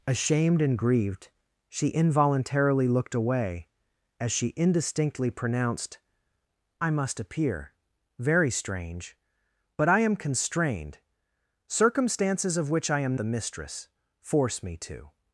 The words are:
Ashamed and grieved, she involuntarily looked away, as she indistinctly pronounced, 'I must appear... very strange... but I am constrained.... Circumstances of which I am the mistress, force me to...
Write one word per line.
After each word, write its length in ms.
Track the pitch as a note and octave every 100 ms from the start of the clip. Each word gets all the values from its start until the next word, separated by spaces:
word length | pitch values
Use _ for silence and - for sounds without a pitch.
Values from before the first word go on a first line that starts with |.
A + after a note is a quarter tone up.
| -
Ashamed 540 | B2+ - D#3 E3 E3+
and 160 | D3 A#2
grieved, 520 | A#2 B2 G2+ F#2+ - _ _ _ _
she 200 | - D3+
involuntarily 960 | D#3 E3 D3+ C#3+ C#3 B2+ C#3+ C#3+ C3+ B2+
looked 280 | B2 -
away, 520 | B2 A2+ B2+ G2+ F2 - _ _ _ _ _
as 120 | B2
she 180 | - A#2
indistinctly 800 | - F3 E3+ - - D3+ - B2+
pronounced, 720 | - A#2+ B2 B2 F2+ - - _ _ _ _ _ _ _ _
'I 120 | D#3+
must 280 | D3+ C3+ -
appear... 540 | A#2+ - D3 E2+ C#2+ _ _ _ _ -
very 320 | B2 E3+ D3
strange... 680 | - - F#2+ E2 F2 - _ _ _ _ _ _ -
but 100 | D3+
I 100 | G3
am 140 | A3+
constrained.... 840 | G#3 C#3+ B2+ - E3 D#3+ G2 D2+ - _ _ _ _ _ _ _
Circumstances 920 | - A3+ B3+ B3 - G3 F#3+ F#3+ E3+
of 120 | C#3+
which 200 | D#3+ -
I 100 | D3
am 160 | C3 B2+
the 80 |
mistress, 640 | A2 A#2 - - D2 - - _ _ _
force 420 | - D#3 B2 -
me 140 | F#2+ E2
to... 320 | - C2+ C#2+ _ _